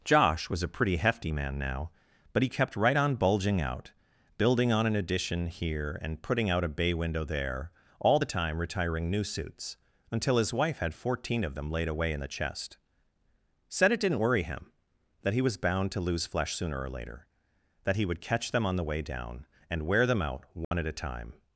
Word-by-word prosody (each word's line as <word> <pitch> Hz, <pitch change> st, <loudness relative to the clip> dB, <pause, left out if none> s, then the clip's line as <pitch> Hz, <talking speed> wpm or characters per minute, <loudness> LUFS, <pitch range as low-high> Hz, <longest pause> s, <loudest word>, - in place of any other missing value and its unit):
Josh -, -, +5 dB
was -, -, -2 dB
a -, -, 0 dB
pretty 90 Hz, -2 st, +1 dB
hefty 80 Hz, -, +2 dB
man 70 Hz, -2 st, -3 dB
now, 70 Hz, +4 st, -4 dB, 0.4 s
but 110 Hz, -, +4 dB
he 130 Hz, -, +4 dB
kept 130 Hz, +2 st, 0 dB
right 115 Hz, +7 st, +5 dB
on 140 Hz, -1 st, +4 dB
bulging 100 Hz, -2 st, +3 dB
out, 65 Hz, -4 st, -5 dB, 0.5 s
building 120 Hz, +1 st, +4 dB
on 110 Hz, 0 st, +4 dB
an 110 Hz, -1 st, +2 dB
addition 90 Hz, -3 st, -1 dB
here 80 Hz, -3 st, -4 dB
and 80 Hz, +1 st, -6 dB
putting 115 Hz, -5 st, +1 dB
out 90 Hz, 0 st, +2 dB
a 85 Hz, -, 0 dB
bay 85 Hz, +3 st, +1 dB
window 80 Hz, -1 st, -2 dB
there, 70 Hz, 0 st, -4 dB, 0.3 s
all -, -, +6 dB
the -, -, +2 dB
time 80 Hz, -2 st, -2 dB
retiring 85 Hz, -1 st, -2 dB
new 105 Hz, +1 st, +1 dB
suits, -, -, -6 dB, 0.3 s
until 115 Hz, +3 st, +2 dB
his 115 Hz, -2 st, +3 dB
wife 145 Hz, +4 st, +1 dB
had 85 Hz, -2 st, -2 dB
fourteen 120 Hz, -2 st, -2 dB
of 75 Hz, -7 st, -4 dB
them 75 Hz, +1 st, -6 dB
laid 80 Hz, 0 st, -1 dB
away 80 Hz, +1 st, 0 dB
in 75 Hz, -, -5 dB
the 70 Hz, -, -7 dB
chest. -, -, -5 dB, 0.9 s
Said 185 Hz, +1 st, +5 dB
it 235 Hz, -, +2 dB
didn't 170 Hz, -, +2 dB
worry 115 Hz, -2 st, +4 dB
him; -, -, -9 dB, 0.5 s
that 100 Hz, -, +1 dB
he 125 Hz, -, +2 dB
was 130 Hz, -6 st, +2 dB
bound 95 Hz, +2 st, 0 dB
to 95 Hz, -, -3 dB
lose 85 Hz, -2 st, 0 dB
flesh -, -, -2 dB
sooner 75 Hz, -6 st, -3 dB
or 65 Hz, 0 st, -5 dB
later. 65 Hz, -2 st, -11 dB, 0.6 s
That 95 Hz, +1 st, +2 dB
he 110 Hz, -, +2 dB
would 85 Hz, -2 st, -3 dB
catch 115 Hz, +4 st, -1 dB
them 120 Hz, -4 st, +2 dB
on 90 Hz, 0 st, 0 dB
the 90 Hz, -, 0 dB
way 75 Hz, -1 st, -2 dB
down, -, -, -8 dB, 0.2 s
and 80 Hz, -2 st, -3 dB
wear 100 Hz, +7 st, +6 dB
them 125 Hz, -5 st, +3 dB
out 70 Hz, -5 st, -4 dB
one 85 Hz, +1 st, -5 dB
at 80 Hz, -2 st, -1 dB
a 80 Hz, -, -3 dB
time. -, -, -8 dB
85 Hz, 210 wpm, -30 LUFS, 80-110 Hz, 0.9 s, all